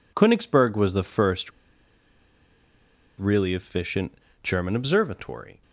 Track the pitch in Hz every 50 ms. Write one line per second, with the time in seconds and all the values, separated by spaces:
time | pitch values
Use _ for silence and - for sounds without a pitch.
0 | _ _ _ - 202 226 233 214 - - - 139 127 117 104 107 104 95 92 98
1 | 90 - - - 104 95 90 - - - _ _ _ _ _ _ _ _ _ _
2 | _ _ _ _ _ _ _ _ _ _ _ _ _ _ _ _ _ _ _ _
3 | _ _ _ - 98 101 104 101 95 92 92 92 - - - 90 85 - - 98
4 | 92 - - _ _ _ _ _ - - 92 90 87 92 104 120 131 135 175 208
5 | 220 156 90 - - - 60 58 - 98 - _ _ _